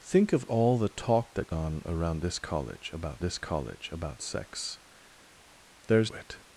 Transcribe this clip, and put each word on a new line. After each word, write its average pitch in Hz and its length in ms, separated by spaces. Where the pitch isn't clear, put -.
Think 208 300
of 143 120
all 117 340
the 107 100
talk - 460
that - 160
on 78 360
around 82 340
this 85 180
college 65 540
about 82 320
this 90 180
college 62 540
about 80 320
sex. - 560
There's 113 240
it. - 260